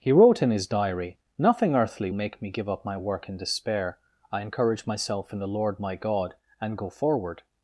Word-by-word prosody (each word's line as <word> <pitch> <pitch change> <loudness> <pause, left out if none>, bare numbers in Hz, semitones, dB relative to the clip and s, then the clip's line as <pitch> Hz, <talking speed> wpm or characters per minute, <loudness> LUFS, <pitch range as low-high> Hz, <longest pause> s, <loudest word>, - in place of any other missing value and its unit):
He 130 - +3
wrote 230 - +10
in 125 - +5
his 105 -4 +1
diary: 95 -4 -2 0.2
"Nothing 230 - +4
earthly 110 -5 +1
make 105 +2 -5
me 105 -3 -7
give 105 +1 -5
up 100 -2 -4
my 100 -1 -5
work 95 -1 -5
in 95 - -8
despair. 95 0 -2 0.3
I 100 - -1
encourage 110 +1 0
myself 105 -2 -3
in 105 - -6
the 100 - -4
Lord 105 0 -2
my 95 -2 -4
God, 95 -2 -2 0.3
and 110 0 -4
go 100 -2 -6
forward." 115 - -1
105 Hz, 205 wpm, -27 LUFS, 95-110 Hz, 0.3 s, wrote